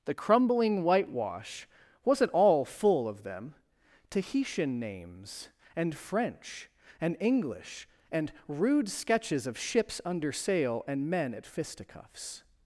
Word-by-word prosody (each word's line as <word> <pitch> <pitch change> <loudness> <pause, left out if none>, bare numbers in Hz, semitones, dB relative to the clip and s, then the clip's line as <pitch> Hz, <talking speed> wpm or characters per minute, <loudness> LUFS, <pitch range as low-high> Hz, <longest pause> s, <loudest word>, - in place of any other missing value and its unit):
The 145 - -2
crumbling 225 - +4
whitewash 185 +3 0 0.4
wasn't 260 -3 +4
all 165 -6 +6
full 185 - +2
of 105 -1 -9
them: 135 +6 -11 0.5
Tahitian 190 - -2
names, 95 -3 -11 0.3
and 165 -1 -2
French, 210 +9 -5 0.3
and 165 +1 -1
English, 240 +5 -1 0.2
and 155 -3 -2 0.2
rude 215 - +2
sketches 195 - -1
of 120 -4 -7
ships 225 - -1
under 170 -4 -3
sail 135 - 0
and 140 +1 -3
men 165 -9 -1
at - - -13
fisticuffs. - - -10
170 Hz, 120 wpm, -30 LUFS, 135-215 Hz, 0.5 s, all